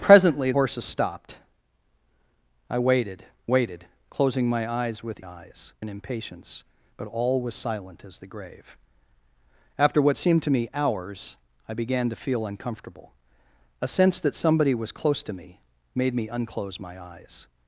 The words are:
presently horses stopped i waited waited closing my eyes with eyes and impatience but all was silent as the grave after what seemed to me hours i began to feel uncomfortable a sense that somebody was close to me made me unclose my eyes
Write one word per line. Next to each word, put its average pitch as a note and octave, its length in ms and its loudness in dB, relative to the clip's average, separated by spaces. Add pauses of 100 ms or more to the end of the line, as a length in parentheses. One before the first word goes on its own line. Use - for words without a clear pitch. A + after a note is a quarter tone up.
presently D3+ 500 8
horses B2+ 320 2
stopped - 540 -4 (1300)
i A#2+ 80 -2
waited B2 460 0 (260)
waited A2+ 360 2 (240)
closing C3 380 0
my A#2 200 0
eyes A#2 360 -4
with A2+ 220 -8
eyes F2+ 540 -16
and A2 80 -8
impatience G2+ 760 -10 (340)
but A2+ 100 -8
all B2 320 -2
was B2 140 -4
silent G2 500 -8
as F#2+ 140 -16
the - 80 -14
grave F#2+ 520 -16 (1000)
after C#3+ 240 4
what C#3 160 2
seemed E3 280 4
to D3 80 0
me A#2+ 220 2
hours G2+ 600 -4 (320)
i A2+ 60 -8
began A#2+ 380 -2
to A2 40 -6
feel A2+ 320 -4
uncomfortable G2+ 640 -10 (720)
a C3 80 -2
sense F#3 320 4
that C#3 140 0
somebody D#3 380 4
was A2+ 200 -4
close - 300 0
to G#2 100 -8
me F2 260 -14 (360)
made B2+ 200 0
me A2 140 -2
unclose A2 500 -6
my F2+ 200 -12
eyes F2 500 -16 (200)